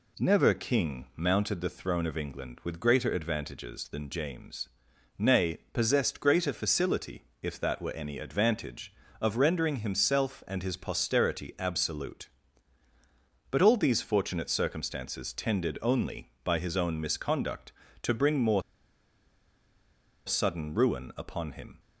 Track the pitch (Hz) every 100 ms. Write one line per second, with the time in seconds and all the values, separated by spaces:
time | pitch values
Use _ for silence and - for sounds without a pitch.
0 | _ - 156 196 131 95 - 120 80 65
1 | 64 - 87 98 104 92 85 - 92 87
2 | 82 76 73 69 65 60 85 85 117 123
3 | 120 90 80 76 73 69 60 57 - 73
4 | 73 87 73 60 50 - - _ _ _
5 | _ - 113 123 85 82 _ - 110 139
6 | 127 - 143 165 160 113 104 - 185 123
7 | - - _ _ 87 - 82 - 85 -
8 | 76 69 69 90 117 107 67 60 - -
9 | - - 110 110 147 175 160 135 107 95
10 | - 139 135 - - 95 92 87 - 87
11 | - 127 98 76 71 - 92 87 - 76
12 | 69 - - _ _ _ _ _ _ _
13 | _ _ _ _ _ 135 196 233 151 113
14 | - 104 95 87 80 - 85 80 - 69
15 | 64 - 76 - - 101 82 71 117 131
16 | 76 52 - _ 90 85 85 87 87 80
17 | 78 - - 151 85 - - _ - -
18 | - 113 143 151 113 104 - _ _ _
19 | _ _ _ _ _ _ _ _ _ _
20 | _ _ - - 101 82 76 87 127 67
21 | 64 - 76 87 80 67 - - _ _